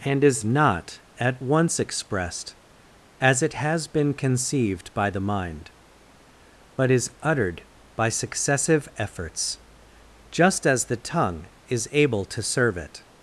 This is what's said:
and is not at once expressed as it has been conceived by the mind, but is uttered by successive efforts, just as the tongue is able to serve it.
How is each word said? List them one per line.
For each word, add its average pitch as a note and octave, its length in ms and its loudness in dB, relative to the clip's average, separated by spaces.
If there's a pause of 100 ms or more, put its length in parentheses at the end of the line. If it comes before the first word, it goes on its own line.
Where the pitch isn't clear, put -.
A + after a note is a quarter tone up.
and C#3 200 2
is C3+ 200 4
not A2+ 580 2 (180)
at B2+ 220 -2
once D#3 380 2
expressed - 760 -6 (640)
as C3 240 4
it D3+ 100 -2
has D3+ 340 -2
been D3 260 0
conceived B2+ 800 0
by G2+ 160 0
the G2 100 -4
mind, F#2 520 -4 (1040)
but C3 140 2
is B2+ 220 2 (100)
uttered A#2+ 420 -2 (320)
by A2+ 120 0
successive C#3+ 800 0 (100)
efforts, - 600 -6 (720)
just F3+ 340 2
as C3 200 2
the B2 120 -2
tongue F2+ 500 -4 (200)
is A#2+ 240 -2
able C3 340 2
to - 160 -8
serve A#2 360 0
it. - 260 -12 (200)